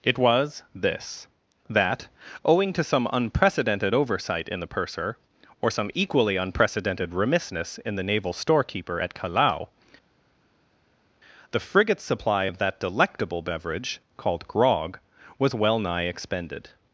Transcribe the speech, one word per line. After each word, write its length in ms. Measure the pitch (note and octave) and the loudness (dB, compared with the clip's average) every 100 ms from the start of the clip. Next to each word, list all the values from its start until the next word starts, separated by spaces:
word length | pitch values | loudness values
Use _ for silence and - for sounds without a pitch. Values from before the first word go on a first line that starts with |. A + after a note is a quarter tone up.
It 140 | B2 B2+ | 0 4
was 460 | B2 A#2+ D3 - _ | 4 4 0 -6 _
this: 540 | G2+ F2+ D#2 - - - _ _ _ - | -2 -2 -2 -10 -14 -18 _ _ _ 0
that, 380 | G#2 G2 B2 - _ - - | 2 2 -2 -8 _ -20 -2
owing 300 | - E3+ G3 | 2 4 2
to 100 | F3 | -2
some 240 | D#3 C3+ A#2+ | 0 0 0
unprecedented 800 | B2 A#2 - F#3+ - A2+ G2+ G2+ | -2 -2 4 2 4 -2 0 0
oversight 560 | B2 C3+ F#2+ - E2+ - | 0 0 -2 -2 -4 -4
in 100 | F#2 | -8
the 80 | E2+ | -6
Purser, 500 | - F2+ - F2+ - _ _ - _ | -6 -6 -6 -6 -8 _ _ -20 _
or 80 | A2+ | -2
some 220 | - G#2 | -2 -4
equally 440 | E3+ G3+ C#3+ G#2+ F#2+ | -4 0 2 2 2
unprecedented 760 | F#2 - G#2+ G#2+ G2 F#2 F2+ | -2 2 2 4 -2 -2 -4
remissness 640 | F2+ A2 E3 - F2 E2+ - | 0 0 0 -2 -8 -8 -8
in 100 | A2+ | -6
the 80 | G2+ | -4
Naval 300 | F#2+ G#2+ F#2 | -2 -2 -2
storekeeper 680 | - - D#3 - F#2 - E2+ | -4 2 2 2 -8 -6 -4
at 160 | E2+ | -4
Callao, 560 | - F2+ F2+ C#3 D#2 - _ _ - _ _ _ _ _ _ _ _ _ _ _ _ - - - | -6 -2 2 2 0 -8 _ _ -20 _ _ _ _ _ _ _ _ _ _ _ _ -20 -20 -4
the 80 | A#2 | -4
frigate's 420 | - F#3+ G#3+ G3 | 4 4 4 0
supply 440 | - A2+ - G2+ | 0 -2 2 2
of 140 | F#2+ F#2 | 0 0
that 200 | G2 - | -2 -2
delectable 640 | F#2 G2+ F#3 - F#2 E2+ | -4 2 0 0 -4 -4
beverage, 580 | E2+ E2 E2 E2 - - _ - | -4 -6 -4 -4 -6 -12 _ -6
called 320 | G2+ E2+ - | -4 -4 -2
"grog," 500 | G#2+ B2+ F#2 D#2+ - _ _ - - | 2 4 4 -2 -10 _ _ -20 0
was 160 | C3+ | 0
well 240 | A#2+ G#2+ A2+ | 4 2 2
nigh 260 | G2 F2 | 0 -2
expended. 680 | F2 F2 - F#2 E2 C#2+ - _ _ | -2 -4 -6 -6 -6 -12 -14 _ _